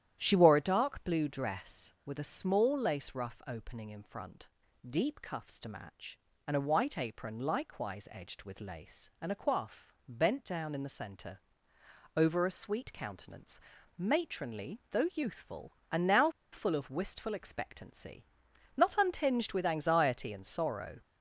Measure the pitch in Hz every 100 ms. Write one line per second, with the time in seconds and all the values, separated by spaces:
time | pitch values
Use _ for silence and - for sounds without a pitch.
0 | _ _ - 196 170 151 190 190 277 -
1 | - 165 147 135 120 95 - - - _
2 | - 143 143 - 185 196 240 285 214 147
3 | - 131 120 - - 117 - 120 107 104
4 | 98 110 95 - - _ _ _ 123 135
5 | 285 - - 120 - - 110 98 - _
6 | - - _ _ - 143 139 156 277 -
7 | 120 - 113 110 139 208 311 - 107 98
8 | - 104 87 - 104 95 98 82 87 -
9 | - _ 170 202 - 214 110 - - _
10 | - 117 165 262 - 170 156 143 139 -
11 | 107 98 95 101 _ _ _ _ - -
12 | - - 160 175 175 - - 214 - -
13 | 104 95 - - - - - - - -
14 | 185 311 339 - 127 110 107 214 _ 208
15 | 339 - 254 - - 170 - _ _ 165
16 | 180 208 311 - _ - 202 151 - 135
17 | 196 - 226 208 - - - - - -
18 | - - _ _ _ _ _ - 349 -
19 | 381 - 285 247 220 190 175 156 156 165
20 | 147 123 123 101 95 - 156 104 95 -
21 | _ _